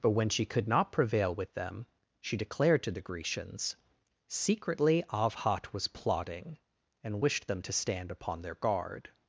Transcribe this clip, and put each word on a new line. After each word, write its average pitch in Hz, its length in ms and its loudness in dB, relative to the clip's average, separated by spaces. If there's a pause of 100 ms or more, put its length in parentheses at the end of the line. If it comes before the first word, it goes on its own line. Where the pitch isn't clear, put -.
But 113 100 6
when 110 180 4
she 113 160 0
could 107 220 0
not 127 240 4
prevail 110 420 2
with 95 200 -6
them, 95 320 -6 (340)
she - 180 -4
declared 139 460 2
to - 80 -2
the 92 100 -6
Grecians 90 760 -6 (560)
secretly 165 800 2
Avhat 110 640 0
was 98 160 -4
plotting, 90 680 -4 (460)
and 104 180 -4
wished - 280 0
them 95 140 -2
to - 100 -8
stand 90 400 -2
upon 85 300 -6
their 85 120 -8
guard. 92 560 -4 (180)